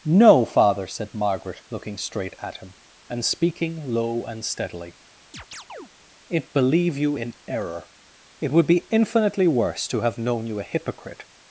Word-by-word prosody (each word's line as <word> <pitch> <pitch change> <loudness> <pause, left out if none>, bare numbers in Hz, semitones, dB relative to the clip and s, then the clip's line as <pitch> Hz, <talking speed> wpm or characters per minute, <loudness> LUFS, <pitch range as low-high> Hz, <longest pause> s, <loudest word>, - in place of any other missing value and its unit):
"No, 165 - +8
father," 100 -3 +3
said 105 +2 -8
Margaret, 105 -3 -3
looking 105 - -8
straight 95 -1 -5
at - - -9
him, 95 0 -18 0.3
and 120 0 -6
speaking 165 +1 -1
low 115 -1 -2
and 110 -1 -10
steadily. 85 -5 -6 1.3
"It 165 -2 -3
believe 145 +4 +2
you 145 0 0
in 120 -3 -6
error. 85 0 -6 0.5
It 145 0 -3
would 165 -1 +5
be 175 +1 +3
infinitely 220 -4 +3
worse 125 -8 +1
to - - -2
have 120 -1 -1
known 115 -1 -2
you 105 -2 -5
a - - -6
hypocrite." - - -7
120 Hz, 150 wpm, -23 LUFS, 105-165 Hz, 1.3 s, No